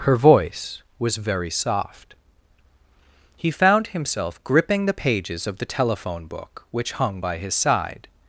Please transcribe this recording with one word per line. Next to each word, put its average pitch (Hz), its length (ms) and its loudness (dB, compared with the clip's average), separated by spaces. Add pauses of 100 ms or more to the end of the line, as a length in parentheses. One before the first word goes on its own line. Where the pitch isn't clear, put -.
Her 135 100 6
voice 117 640 4 (160)
was 117 200 -2
very 95 340 -4
soft. - 640 -4 (1200)
He 165 160 -2
found 202 360 4
himself 107 560 -6
gripping 196 440 2
the 196 100 -2
pages 98 480 -2
of 95 140 -6
the - 120 -6
telephone 98 540 -2
book 82 460 -14
which 117 220 -6
hung 101 280 -2
by 87 160 -4
his 92 180 -6
side. - 540 -2 (200)